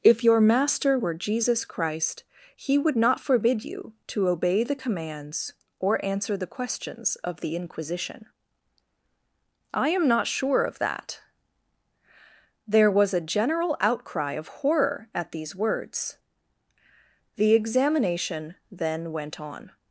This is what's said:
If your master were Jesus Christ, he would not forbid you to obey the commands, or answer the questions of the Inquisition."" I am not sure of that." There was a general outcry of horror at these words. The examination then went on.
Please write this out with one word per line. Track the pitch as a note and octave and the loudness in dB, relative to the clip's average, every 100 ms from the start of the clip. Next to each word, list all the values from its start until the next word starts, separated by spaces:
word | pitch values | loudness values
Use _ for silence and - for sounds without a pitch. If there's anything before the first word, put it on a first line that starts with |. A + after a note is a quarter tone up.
If | A3+ A#3 | 6 6
your | A#3 A3+ | 4 6
master | A3 A#3+ C#4+ - C#4 C4 | 6 4 2 0 0 2
were | F#3+ | 0
Jesus | E3 A3 A3 A3+ A#3 - | -4 -4 -2 0 -2 -4
Christ, | - E3 D#3 - - _ _ - _ | -4 -4 -2 -6 -6 _ _ -20 _
he | - C#4+ | 0 2
would | D4+ | 2
not | A3+ A3+ - | 2 2 0
forbid | - B3 A#3 A3+ | 2 2 4 0
you | G#3+ - - _ - | -4 -10 -12 _ -8
to | G#3+ F#3 | 0 0
obey | E3+ F3+ G3 | 2 2 0
the | A#3+ | 0
commands, | C#4 B3+ F3+ D#3+ D3+ D3 D3+ - _ _ _ | -2 -2 -4 -4 -8 -10 -10 -10 _ _ _
or | F#3+ A3 | -2 0
answer | G3 G3 - G3 | -2 -4 -2 -4
the | F3+ | -4
questions | - B3 - - - - - | -6 -6 -6 -8 -6 -6 -4
of | - E3+ | -6 -4
the | D#3 E3 | -4 -4
Inquisition."" | E3+ - D3+ F3+ - - - _ _ _ _ _ _ _ _ _ _ _ _ _ _ | -6 -8 -6 -6 -6 -10 -18 _ _ _ _ _ _ _ _ _ _ _ _ _ _
I | - C4 | -2 0
am | F#4 D4+ | 2 2
not | A#3 G#3 | 2 0
sure | - C4+ B3 | -2 0 2
of | - - | 0 -2
that." | F#2+ - - - _ _ _ _ _ _ _ _ _ - - _ _ _ - | -4 -4 -10 -16 _ _ _ _ _ _ _ _ _ -20 -20 _ _ _ 2
There | G#3+ G#3+ | 4 6
was | G3 G3+ | 6 4
a | F3+ | 2
general | D#3+ G3+ B3 E4 F4 - | 0 0 0 0 -2 0
outcry | G#3+ A#3+ - E3 C#3+ | 0 0 -4 -4 -4
of | C#3+ D#3+ - | -6 -8 -2
horror | C#4 E4 D3 - A3+ | 0 2 2 -2 -6
at | F3+ E3 | -6 -6
these | D#3+ D#3 | -8 -10
words. | F#3 G#3+ D#3 - - - - _ _ _ _ _ _ _ _ _ _ _ - | -4 -2 -2 -4 -10 -10 -12 _ _ _ _ _ _ _ _ _ _ _ 0
The | G#3+ | 4
examination | A3 A3 B3+ C#4+ D#4 G3+ E3+ - D#3+ D#3 - _ | 4 4 2 2 2 0 -2 -4 -6 -8 -14 _
then | F3 D#3+ D#3+ E3 | -4 -4 -2 -6
went | D#3 D3+ - | -6 -8 -10
on. | D3+ - F#3+ _ _ | -10 -12 -14 _ _